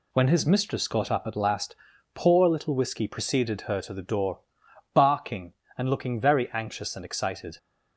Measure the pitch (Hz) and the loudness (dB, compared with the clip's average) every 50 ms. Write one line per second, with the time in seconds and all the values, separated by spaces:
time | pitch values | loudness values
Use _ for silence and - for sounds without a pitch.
0 | _ _ _ 131 127 135 170 156 110 139 185 208 - - - 104 - - - 113 | _ _ _ 2 4 4 4 2 4 4 2 2 2 -2 -4 -4 -4 -2 -2 -2
1 | 101 - 117 101 - 113 104 110 101 104 104 101 - - - _ - _ _ _ | 0 0 -2 -2 -2 -4 -4 0 0 0 0 0 -4 -12 -12 _ -20 _ _ _
2 | _ _ _ - - 175 175 180 185 175 165 151 - - 139 127 127 - - - | _ _ _ 2 4 4 6 6 6 4 2 0 -2 -2 -2 0 -2 -2 -2 -4
3 | 110 - - - - - - 131 120 110 107 98 - - 104 95 - - 98 98 | -4 -4 -4 -6 -4 0 0 0 0 0 -2 -6 -4 -4 -4 -4 -4 -6 -8 -10
4 | 95 - 113 101 98 95 87 - _ _ _ _ _ _ - - _ _ _ 156 | -4 -4 -2 0 0 -2 -4 -6 _ _ _ _ _ _ -20 -20 _ _ _ 4
5 | 139 139 143 139 - - 117 92 90 85 _ _ _ _ _ - 131 131 135 131 | 6 6 4 0 -4 -8 -8 -8 -10 -12 _ _ _ _ _ -4 0 0 -2 -2
6 | - 127 123 113 110 139 151 135 120 - - 113 113 113 - - 104 - - 98 | -2 -4 -4 2 2 4 4 4 0 -2 -4 -8 -6 -8 -10 -10 -10 -8 -8 -10
7 | 87 87 - - - 95 92 - - 85 80 - _ _ _ _ _ _ _ | -10 -8 -6 -4 -4 -4 -4 -6 -10 -12 -14 -14 _ _ _ _ _ _ _